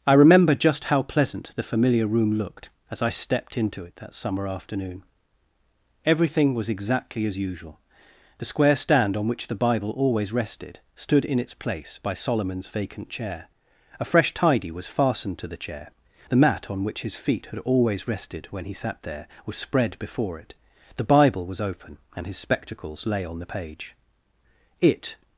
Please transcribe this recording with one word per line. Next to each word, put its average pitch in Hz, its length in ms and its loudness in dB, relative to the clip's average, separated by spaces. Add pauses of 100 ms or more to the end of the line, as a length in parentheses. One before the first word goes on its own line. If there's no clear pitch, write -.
I 139 60 6
remember 156 420 10
just 151 300 0
how 139 180 2
pleasant - 520 -2
the 113 60 -4
familiar 117 460 2
room 107 260 2
looked 104 380 -6 (180)
as 110 140 -6
I 117 80 0
stepped - 440 -4
into 107 280 -2
it 87 140 -18
that - 180 -14
summer 98 320 -4
afternoon. 95 560 -8 (1040)
Everything 156 480 2
was 110 140 -2
exactly 107 560 -2
as 98 120 -2
usual 87 420 -8 (600)
The - 60 -8
square 147 300 2
stand 117 400 2
on 107 120 -2
which 117 180 -4
the 101 160 -6
Bible 113 300 0
always 113 420 0
rested 107 460 -6 (160)
stood - 280 2
in 139 140 -2
its - 160 -4
place - 480 -8
by 98 140 -4
Solomon's 95 500 -2
vacant 101 440 -8
chair; 90 380 -8 (520)
a - 60 -4
fresh - 280 2
tidy 120 380 2
was 87 160 -10
fastened 123 500 -2
to - 100 -10
the 82 140 -10
chair; 73 300 -12 (380)
the 123 100 4
mat 131 320 4
on 95 140 -2
which 104 160 -6
his 113 140 -8
feet - 320 -2
had - 120 -8
always 117 480 2
rested 98 440 -6
when 95 120 -6
he 98 80 -10
sat - 320 -8
there 78 240 -10 (180)
was 107 120 -8
spread 120 420 0
before 98 400 -6
it; - 160 -20 (400)
the 120 80 -4
Bible 143 420 6
was 90 140 -8
open, 92 380 -6 (180)
and 85 100 -8
his 98 120 -8
spectacles - 680 -6
lay 101 200 -2
on 82 140 -10
the 87 140 -12
page. 80 440 -10 (840)
"It - 380 2 (200)